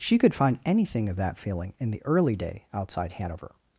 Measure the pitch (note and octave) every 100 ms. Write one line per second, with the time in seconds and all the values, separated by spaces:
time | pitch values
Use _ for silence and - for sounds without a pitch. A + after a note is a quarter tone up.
0 | - A#3 A#3 - C3+ B2 - G#3+ G3+ A#2
1 | G#2 F#2 F#2 F2+ G#2 F2+ F2+ - A#2 G#2
2 | C#3 E3+ D#3 G2+ E2+ - _ G#2 F#2+ -
3 | F2 - F2+ D#2+ - _ _